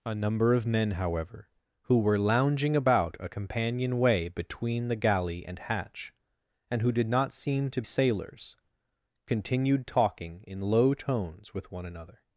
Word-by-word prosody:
A 115 -2 -5
number 110 +3 +2
of 120 -2 0
men, 110 -2 +1
however, 85 -3 -5 0.3
who 125 -2 +4
were 105 -1 +3
lounging 135 +8 +2
about 125 - +3
a 90 - -8
companion 120 +5 -3
way 110 -9 +3
between 115 +8 -5
the 120 - 0
galley 90 -6 0
and 90 0 -11
hatch, - - -6 0.6
and 120 -2 -2
who 125 - +3
did 120 -1 0
not 130 +2 +1
seem 140 -1 -2
to 130 -2 -3
sailors, 120 -3 -2 0.7
continued 130 +4 0
talking 85 -3 -1
in 95 0 -11
low 115 +7 +4
tones 105 - -5
with 95 0 -9
one 90 -1 -9
another. 85 -2 -14
110 Hz, 155 wpm, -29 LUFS, 95-125 Hz, 0.7 s, who